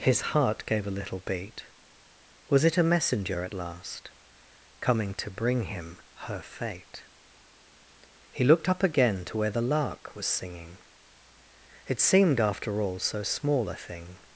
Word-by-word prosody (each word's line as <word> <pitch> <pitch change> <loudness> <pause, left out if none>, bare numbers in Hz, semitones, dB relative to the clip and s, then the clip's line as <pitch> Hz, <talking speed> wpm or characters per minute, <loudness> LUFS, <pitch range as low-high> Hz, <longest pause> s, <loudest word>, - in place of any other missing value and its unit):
His 130 - +4
heart 135 -8 +2
gave 105 -2 -1
a - - -2
little 95 -1 -6
beat. 95 +2 -7 0.8
Was 140 0 +5
it 165 0 +5
a 180 - +5
messenger 160 - +1
at 90 - -7
last, 90 -1 -9 0.7
coming 110 -5 0
to - - -5
bring 115 +4 -1
him 90 -3 -9 0.3
her - - -7
fate? - - -10 1.3
He - - -1
looked 155 +7 +6
up 185 0 +1
again 125 - +3
to 110 - -6
where 110 0 0
the 115 - -1
lark 145 +3 -2
was - - -6
singing. 85 0 -3 1.1
It - - -3
seemed, 190 -9 +6
after 105 0 0
all, 95 -3 -2
so 105 +3 -1
small 135 +3 0
a - - -6
thing! 85 +1 -12
105 Hz, 150 wpm, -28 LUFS, 95-140 Hz, 1.3 s, looked